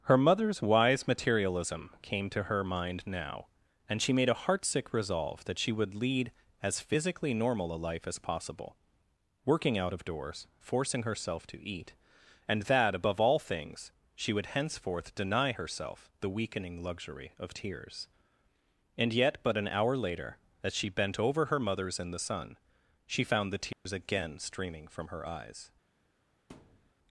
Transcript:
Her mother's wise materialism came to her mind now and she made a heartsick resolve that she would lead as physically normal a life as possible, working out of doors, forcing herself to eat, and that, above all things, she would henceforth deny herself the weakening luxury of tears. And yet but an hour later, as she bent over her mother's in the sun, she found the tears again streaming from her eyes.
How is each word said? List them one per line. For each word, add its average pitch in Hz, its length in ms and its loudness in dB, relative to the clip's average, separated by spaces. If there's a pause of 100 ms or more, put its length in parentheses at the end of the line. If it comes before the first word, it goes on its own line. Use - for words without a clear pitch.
Her 131 120 8
mother's 190 460 6
wise 113 440 6
materialism 90 840 0 (100)
came 98 300 -2
to 107 120 -2
her 101 200 0
mind 90 420 -2
now 87 420 -6 (400)
and 107 140 -2
she - 120 2
made 127 160 6
a - 160 0
heartsick - 480 0
resolve 92 520 -2
that 92 140 -4
she - 120 0
would 107 220 0
lead 123 380 -2 (320)
as 98 160 0
physically 156 540 0
normal 110 400 0
a 82 100 -4
life 82 240 -4
as 87 120 -6
possible, - 580 -6 (680)
working 143 320 4
out 90 160 2
of 90 120 -8
doors, 78 420 -6 (100)
forcing 127 460 -2
herself 101 420 -4
to - 160 -16
eat, 95 320 -8 (540)
and 107 160 2
that, 113 320 6
above 95 240 2
all 123 180 6
things, - 540 -6 (240)
she - 160 -2
would 104 160 2
henceforth 98 680 -4
deny 113 380 0
herself - 580 -8 (120)
the 101 80 0
weakening 95 520 -4
luxury 82 560 -8
of - 160 -8
tears. - 560 -10 (880)
And 117 160 2
yet 123 300 4
but 110 160 2
an 104 100 2
hour 113 300 2
later, 87 400 -4 (260)
as 98 120 -2
she 107 140 -2
bent 98 300 0
over 143 260 2
her 143 140 0
mother's 95 400 -2
in 87 120 -6
the 87 80 -6
sun, 85 400 -6 (500)
she - 160 0
found 104 300 2
the 98 60 -2
tears - 340 -6
again 87 480 -2
streaming 80 480 -8
from 85 200 -8
her 82 180 -8
eyes. 73 440 -10 (1400)